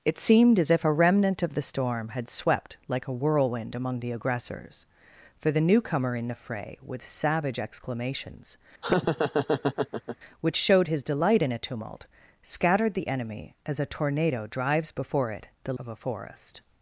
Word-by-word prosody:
It 155 +1 0
seemed 230 -1 +8
as 165 -1 +4
if 165 - +4
a 155 - +3
remnant 180 +4 +4
of 165 -4 -2
the 150 - -2
storm 120 -5 -1
had 120 0 -7
swept - - +2
like 125 0 -4
a 135 - -5
whirlwind 130 -4 0
among 125 0 -4
the 120 0 -6
aggressors, 120 0 -4 0.5
for 155 - 0
the 155 +1 +1
newcomer 160 - +2
in 120 0 -5
the 120 - -6
fray, - - -10
with - - -11
savage 150 -5 +2
exclamations, 125 +1 -7 1.8
which 165 0 0
showed 185 -4 +7
his 155 -4 -2
delight 165 +9 +2
in 140 -5 0
a 115 - -5
tumult, 110 -2 -8 0.4
scattered 195 +4 +2
the 190 -4 -4
enemy 120 -5 -6
as 150 -1 -3
a 145 - -1
tornado 145 -7 -2
drives 145 +7 -1
before 135 -2 -3
it 105 - -11
the 130 - -5
of 125 -1 -10
a 115 - -10
forest. - - -8
140 Hz, 165 wpm, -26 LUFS, 125-165 Hz, 1.8 s, seemed